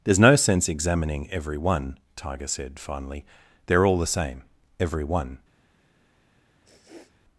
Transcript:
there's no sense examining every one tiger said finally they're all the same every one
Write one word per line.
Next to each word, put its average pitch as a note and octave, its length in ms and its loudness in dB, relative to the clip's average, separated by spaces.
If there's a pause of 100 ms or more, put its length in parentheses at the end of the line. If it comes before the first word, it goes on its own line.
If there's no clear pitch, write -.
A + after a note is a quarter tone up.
there's F#2+ 160 4
no B2 160 10
sense F#2+ 320 2
examining D#2 600 -2
every D2+ 280 -6
one D2 400 -2 (180)
tiger C#2 320 -10
said C#2 320 -10
finally C#2 460 -10 (420)
they're F2+ 180 6
all F#2 140 4
the E2+ 80 0
same C2 360 -4 (360)
every E2 240 -2
one C#2+ 360 -4 (2000)